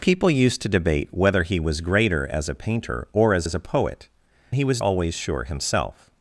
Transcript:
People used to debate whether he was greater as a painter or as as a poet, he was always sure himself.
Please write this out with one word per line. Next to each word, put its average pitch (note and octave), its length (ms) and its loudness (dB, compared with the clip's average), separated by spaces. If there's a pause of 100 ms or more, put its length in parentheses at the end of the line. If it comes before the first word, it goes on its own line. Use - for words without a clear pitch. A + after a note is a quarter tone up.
People F#3 300 2
used B2+ 320 2
to A2 60 -4
debate E2 420 2
whether F#2+ 320 2
he F2 160 -2
was D#2 200 -2
greater F2 520 0
as D2+ 180 -4
a C#2+ 60 -6
painter A2 580 -6
or G#2+ 220 4
as E2+ 120 -2
as - 120 -6
a F2 60 -4
poet, - 480 -4 (460)
he C#3 100 0
was B2+ 200 0
always F2+ 340 0
sure C#2+ 300 -4
himself. - 640 -4 (140)